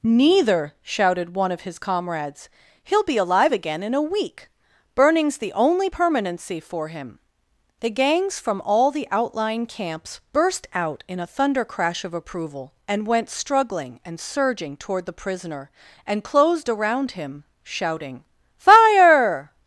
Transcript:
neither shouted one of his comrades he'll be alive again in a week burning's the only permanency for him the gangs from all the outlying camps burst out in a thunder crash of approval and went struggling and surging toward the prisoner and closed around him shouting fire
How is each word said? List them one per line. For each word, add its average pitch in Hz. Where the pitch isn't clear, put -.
neither 226
shouted 180
one 190
of 175
his 180
comrades 175
he'll 403
be 294
alive 190
again 170
in 220
a 285
week 320
burning's 302
the 202
only 359
permanency 208
for 160
him 143
the 233
gangs 294
from 196
all 240
the 277
outlying 220
camps 170
burst 349
out 170
in 180
a 175
thunder 269
crash 170
of 170
approval 156
and 208
went 233
struggling 190
and 165
surging 220
toward 185
the 185
prisoner 170
and 208
closed 302
around 226
him 147
shouting 151
fire 349